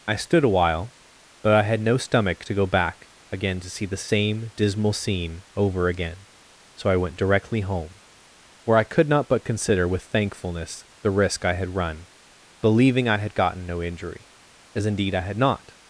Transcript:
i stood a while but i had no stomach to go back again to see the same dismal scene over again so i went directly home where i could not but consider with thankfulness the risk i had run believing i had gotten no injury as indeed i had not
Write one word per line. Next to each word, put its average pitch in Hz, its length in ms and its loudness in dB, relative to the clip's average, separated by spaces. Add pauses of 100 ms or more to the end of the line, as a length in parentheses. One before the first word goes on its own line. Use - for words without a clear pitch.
i 107 80 0
stood 160 280 2
a 131 60 4
while 87 460 2 (480)
but 107 100 4
i 107 80 6
had 110 180 0
no 110 180 2
stomach 104 460 0
to - 120 -6
go 98 100 2
back 92 440 -2 (220)
again 95 280 -4
to 90 100 -12
see - 160 -8
the 92 120 -8
same 107 580 -2
dismal 104 380 0
scene 87 500 -6 (120)
over 92 320 0
again 87 400 -6 (480)
so - 120 -4
i 95 80 4
went 87 200 -2
directly 98 460 0
home 90 340 -6 (680)
where 220 140 4
i 220 60 4
could 160 240 2
not 147 200 2
but 120 160 0
consider 101 440 0
with 92 160 -2
thankfulness 90 840 -4 (160)
the 107 80 0
risk 95 360 0
i 90 80 2
had 90 200 -4
run 85 340 -6 (540)
believing 123 460 4
i 107 100 2
had 104 160 -6
gotten 90 320 -2
no 87 160 -4
injury 87 480 -10 (440)
as 104 120 -4
indeed 98 300 -2
i 90 60 0
had 98 160 -6
not 127 380 -2 (140)